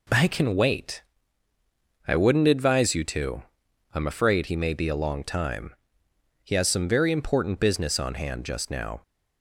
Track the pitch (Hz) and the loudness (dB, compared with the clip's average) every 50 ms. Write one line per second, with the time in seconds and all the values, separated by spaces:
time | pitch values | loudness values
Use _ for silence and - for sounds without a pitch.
0 | _ - 113 117 160 175 - - 151 120 95 92 113 135 113 - - - - - | _ 2 2 4 4 2 2 0 0 0 2 2 2 2 2 -2 -6 -12 -14 -14
1 | _ _ _ _ _ _ _ _ _ _ _ _ _ _ _ _ _ _ _ _ | _ _ _ _ _ _ _ _ _ _ _ _ _ _ _ _ _ _ _ _
2 | _ - - 80 92 117 139 156 156 151 151 135 127 135 131 131 123 - - 82 | _ 0 2 4 4 4 6 6 4 4 4 4 2 2 4 4 2 2 0 -2
3 | 76 - - 78 71 65 58 - - _ _ _ _ _ _ _ _ _ - 80 | -4 -4 -4 -4 -4 -4 -6 -8 -12 _ _ _ _ _ _ _ _ _ -4 -4
4 | 76 73 - - 120 113 104 90 80 - 85 82 85 82 78 - 82 78 73 73 | -4 -2 -2 2 2 2 2 2 0 -2 -2 -2 -2 -2 -2 -2 -2 -2 -2 -2
5 | 78 76 71 71 69 - - 87 85 71 58 50 53 - - _ _ _ _ _ | -2 -2 -4 -6 -6 -6 -4 -4 -4 -4 -6 -8 -10 -14 -18 _ _ _ _ _
6 | _ _ _ _ _ _ _ _ _ - 101 92 92 - - 98 90 87 110 131 | _ _ _ _ _ _ _ _ _ -2 0 0 0 0 0 0 0 2 2 2
7 | 165 160 160 156 143 - - 131 82 95 95 - 110 107 95 - 85 73 - - | 2 2 0 -2 -2 0 0 0 0 -2 -2 0 0 0 0 0 -2 -2 -2 -2
8 | 69 65 64 - 76 69 64 62 62 - 62 58 - - 71 64 57 53 55 55 | -4 -4 -6 -6 -6 -6 -6 -8 -8 -8 -6 -8 -6 -6 -6 -8 -6 -8 -10 -12
9 | _ _ _ _ _ _ _ _ | _ _ _ _ _ _ _ _